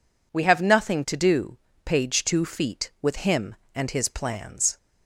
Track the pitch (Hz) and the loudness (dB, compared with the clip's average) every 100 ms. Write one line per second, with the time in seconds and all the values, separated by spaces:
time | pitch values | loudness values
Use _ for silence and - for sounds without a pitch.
0 | _ _ _ 160 165 170 190 214 - 165 | _ _ _ 0 4 4 6 4 4 -2
1 | 139 143 180 151 - - _ _ - 151 | -2 0 2 2 0 -12 _ _ -2 -2
2 | 127 - - 170 165 - 139 - - _ | 0 -2 0 -2 -2 -4 -6 -4 -14 _
3 | 143 - 196 156 98 - _ 135 131 143 | -2 0 0 0 -2 -12 _ -6 -4 -2
4 | 117 - 131 107 - - - - _ _ | -4 -4 -6 -8 -12 -4 -4 -4 _ _